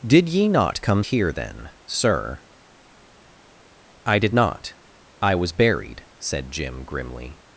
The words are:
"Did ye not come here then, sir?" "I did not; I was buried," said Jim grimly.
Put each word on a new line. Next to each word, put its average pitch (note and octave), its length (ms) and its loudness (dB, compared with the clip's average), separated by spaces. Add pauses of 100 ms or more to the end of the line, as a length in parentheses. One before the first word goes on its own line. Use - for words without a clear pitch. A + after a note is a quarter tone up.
"Did E3 240 6
ye G3 200 2
not C#3 320 2
come G#2 220 2
here G2 300 0
then, - 380 -10 (140)
sir?" C#2 580 -2 (1600)
"I G#2 140 2
did G#2+ 160 2
not; - 420 0 (460)
I G2+ 140 2
was F2 180 0
buried," G#2 520 0 (140)
said C2 320 -6
Jim C2 320 -8
grimly. B1+ 600 -10 (140)